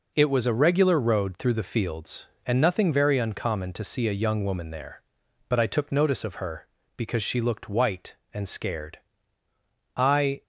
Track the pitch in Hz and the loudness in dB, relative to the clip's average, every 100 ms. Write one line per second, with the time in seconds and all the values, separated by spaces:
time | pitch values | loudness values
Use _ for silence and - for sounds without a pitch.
0 | _ - 147 135 117 113 156 180 185 165 | _ 2 2 4 2 4 2 4 4 4
1 | 117 110 98 - 127 110 98 117 92 80 | 2 2 0 -2 0 0 0 0 0 -4
2 | 82 - - _ - 123 160 175 196 139 | -6 -8 -8 _ -2 2 2 2 0 2
3 | 147 135 113 104 120 104 92 - 104 - | 2 2 0 -2 -2 -2 -4 -4 -4 0
4 | 113 101 110 107 101 92 82 80 71 - | 0 0 0 0 -2 -2 -6 -10 -12 -16
5 | _ _ _ _ _ 120 113 - - 139 | _ _ _ _ _ 0 2 0 0 0
6 | 151 131 104 - 90 82 - _ _ - | 2 0 -4 -6 -8 -8 -16 _ _ -8
7 | 113 117 - 123 117 113 - 104 123 92 | -2 -2 0 0 0 -4 -4 0 0 -2
8 | - - _ 107 101 - 101 80 76 - | -12 -18 _ -6 -4 -4 -4 -6 -8 -16
9 | _ _ _ _ _ _ _ _ _ - | _ _ _ _ _ _ _ _ _ 0
10 | 131 143 143 139 | 2 2 0 -2